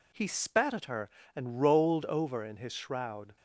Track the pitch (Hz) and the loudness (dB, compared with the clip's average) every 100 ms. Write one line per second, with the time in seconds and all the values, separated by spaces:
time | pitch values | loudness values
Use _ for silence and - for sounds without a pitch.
0 | _ - 202 - - 220 285 214 - 117 | _ -6 -4 -4 0 2 2 -4 -6 -6
1 | 101 - - - 123 120 143 156 160 165 | -6 -12 -12 -8 -6 2 6 6 6 0
2 | 143 151 156 123 107 110 120 - - 131 | -2 -2 -2 -4 -8 -10 -10 -10 -6 -6
3 | 123 104 104 101 | -4 -8 -14 -20